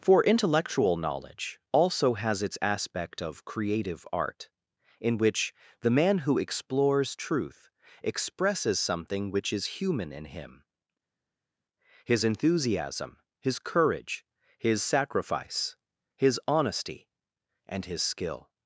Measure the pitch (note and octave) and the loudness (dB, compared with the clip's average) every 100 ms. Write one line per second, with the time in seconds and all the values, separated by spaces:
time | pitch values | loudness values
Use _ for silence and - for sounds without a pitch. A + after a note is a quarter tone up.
0 | - F#3+ - A3+ F#3 D3+ - - G2+ E2+ | 8 6 6 4 4 2 2 2 2 2
1 | D#2 C#2 C2+ - - - _ C#3+ F3+ - | 0 -4 -8 -10 -12 -12 _ 2 2 4
2 | C3+ A2 A2+ G2 G2 - G2+ G2+ - F2+ | 2 2 0 0 -2 -2 -2 -2 -4 -6
3 | E2+ - E2 D2 - - G#2 G#2+ G2 D#2+ | -8 -6 -8 -8 -10 -4 -2 -2 -2 -8
4 | - F2 D2 - - _ _ _ _ _ | -6 -4 -4 -6 -20 _ _ _ _ _
5 | A#2 A2+ A2 - - _ - _ A#2 B2+ | -2 4 4 2 -6 _ -20 _ 2 4
6 | F3+ G3 C#3 G#2+ F#2 - - C3 C#3 C#3 | 4 2 2 0 0 -8 -4 0 2 2
7 | C3+ - - D3+ D2+ - _ _ - - | 0 -6 -4 -2 -4 -10 _ _ -20 -6
8 | - - - - F#3+ G3+ A#2+ F#2+ - F2 | -6 -4 -8 -2 -2 0 -2 0 -2 -4
9 | E2+ G2 G2+ G2 - G#2 - - G3 C#3+ | -4 -4 -2 -2 -2 -4 -6 -4 -4 -2
10 | D#2+ C#2 D#2 D#2+ C2 C2+ _ _ _ _ | -4 -10 -12 -12 -14 -18 _ _ _ _
11 | _ _ _ _ _ _ _ _ _ _ | _ _ _ _ _ _ _ _ _ _
12 | - A#2 A2+ G#2+ D#3 E3+ B2+ F#2 C#2+ - | 0 2 2 2 2 2 0 -2 -4 -8
13 | C#2 - _ _ C3 C3 - E3+ D#3 D#2 | -10 -12 _ _ -4 -4 -2 2 2 0
14 | - - _ _ _ _ A#2 G#2+ - C#3 | -6 -10 _ _ _ _ 0 0 2 0
15 | C#3 G2+ - D#2 - - - - _ _ | 2 -2 -2 -6 -4 -6 -6 -10 _ _
16 | _ _ C3+ A#2 - D#3 C3 - - C#2 | _ _ 2 2 0 0 0 -4 -10 -14
17 | _ _ _ _ _ _ - G2 F2+ E2+ | _ _ _ _ _ _ -8 -8 -6 -6
18 | - - F2 C2 - _ | -6 -4 -6 -8 -14 _